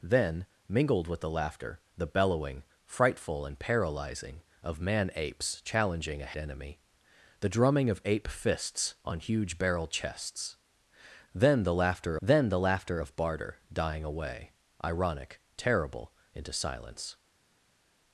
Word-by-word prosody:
Then, 95 -8 +3 0.2
mingled 135 - +3
with 85 -1 -4
the 80 - -3
laughter, 80 -1 -4 0.2
the - - -2
bellowing, 80 -8 +1 0.2
frightful 75 0 +2
and 70 +1 -10
paralyzing, 75 - -2 0.2
of 80 -2 -6
man 100 +2 +1
apes - - -2
challenging 85 -9 0
a 70 - -9
enemy. 75 -1 -9 0.6
The 100 - +1
drumming 130 +4 +5
of 100 - -1
ape 105 +1 +1
fists - - 0
on 80 - -4
huge 95 -1 -1
barrel 90 -3 +1
chests. - - -4 0.8
Then 135 -4 +6
the 85 -2 +2
laughter 90 -2 +1
then 140 -4 +6
the 90 - +2
laughter 95 -2 +1
of 70 -4 -6
Barter, 80 -1 -3
dying 80 -1 -2
away, 75 0 -7 0.3
ironic, 85 -3 -2 0.2
terrible, - - 0 0.2
into - - -11
silence. - - -4
85 Hz, 130 wpm, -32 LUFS, 75-100 Hz, 0.8 s, Then